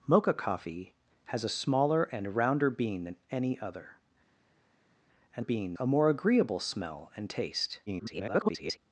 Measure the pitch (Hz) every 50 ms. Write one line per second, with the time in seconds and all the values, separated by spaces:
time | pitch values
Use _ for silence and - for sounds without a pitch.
0 | _ - 156 208 - 196 160 - - 104 95 90 - 85 82 87 92 - _ _
1 | _ _ _ _ _ - - 117 110 104 - - - 143 131 131 143 147 156 160
2 | - - - 107 98 101 98 113 117 127 143 147 143 139 117 113 120 110 98 90
3 | 87 87 92 _ _ _ 131 131 127 127 127 - 110 98 85 90 78 - - _
4 | _ _ _ _ _ _ _ _ _ _ _ _ _ _ _ _ _ _ _ _
5 | _ _ _ _ _ _ - - 117 - 120 110 98 90 87 - 127 127 139 147
6 | 151 156 151 135 - 202 247 247 196 113 101 87 - - - 104 90 82 76 73
7 | 80 - - 107 104 98 - - 104 78 - - - - - - _ 104 95 90
8 | - 113 - 104 92 110 - - - - - - - - 196 - _ _